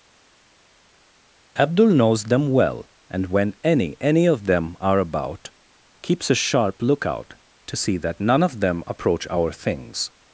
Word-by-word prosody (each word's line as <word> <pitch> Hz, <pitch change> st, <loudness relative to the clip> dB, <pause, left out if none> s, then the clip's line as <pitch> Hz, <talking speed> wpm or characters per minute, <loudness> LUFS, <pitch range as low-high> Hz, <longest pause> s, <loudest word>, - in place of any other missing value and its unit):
Abdul 170 Hz, +11 st, +5 dB
knows 110 Hz, -, +4 dB
them 130 Hz, +4 st, +1 dB
well, 130 Hz, -, +1 dB, 0.2 s
and 95 Hz, +1 st, -4 dB
when 100 Hz, +1 st, 0 dB
any 160 Hz, -1 st, +1 dB
any 160 Hz, +5 st, +3 dB
of 125 Hz, -12 st, +1 dB
them 85 Hz, -2 st, 0 dB
are 95 Hz, +1 st, +2 dB
about, 90 Hz, -5 st, -5 dB, 0.5 s
keeps -, -, -2 dB
a -, -, +4 dB
sharp 95 Hz, +4 st, 0 dB
lookout 140 Hz, +4 st, -2 dB, 0.3 s
to -, -, -8 dB
see 90 Hz, -, 0 dB
that 85 Hz, 0 st, -5 dB
none 125 Hz, -, +3 dB
of 160 Hz, -, 0 dB
them 90 Hz, -4 st, -1 dB
approach -, -, -2 dB
our 85 Hz, -3 st, -1 dB
things. -, -, -5 dB
105 Hz, 145 wpm, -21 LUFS, 95-145 Hz, 0.5 s, Abdul